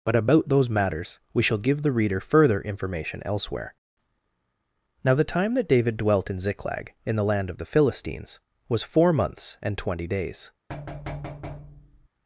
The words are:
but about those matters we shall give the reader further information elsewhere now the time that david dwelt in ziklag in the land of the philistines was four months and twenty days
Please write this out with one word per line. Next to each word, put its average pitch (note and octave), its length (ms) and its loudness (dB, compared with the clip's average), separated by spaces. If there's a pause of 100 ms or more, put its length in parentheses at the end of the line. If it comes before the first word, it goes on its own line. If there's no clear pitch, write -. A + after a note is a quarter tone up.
but A2+ 120 0
about A#2+ 340 4
those C3+ 200 4
matters F#2 500 -2 (140)
we A#2+ 100 2
shall A2 140 2
give C3+ 240 0
the D3 100 2
reader G#2+ 280 2
further C#3+ 420 4
information F#2 640 -6
elsewhere C#2 480 -4 (1300)
now C3 120 4
the D3+ 80 2
time G3 320 0
that B3 120 -2
david A#2 300 2
dwelt G#2 320 0
in F#2+ 100 -6
ziklag - 540 -6 (120)
in A2+ 100 -2
the G#2+ 80 0
land G2+ 260 0
of E2+ 80 -10
the - 80 -8
philistines - 760 0 (300)
was A2+ 140 0
four E3+ 280 4
months - 500 -2
and G#2 160 -4
twenty E2+ 300 -6
days F2+ 440 -6 (1700)